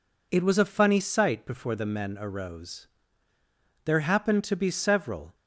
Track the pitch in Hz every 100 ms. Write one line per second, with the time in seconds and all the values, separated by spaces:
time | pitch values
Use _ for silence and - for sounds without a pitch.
0 | _ _ _ 180 185 190 202 - 208 202
1 | - - 196 110 - 123 127 107 107 104
2 | 101 101 104 98 90 85 85 - - _
3 | _ _ _ _ _ _ _ _ - 156
4 | 151 208 220 208 - 185 190 - - 202
5 | 151 87 76 _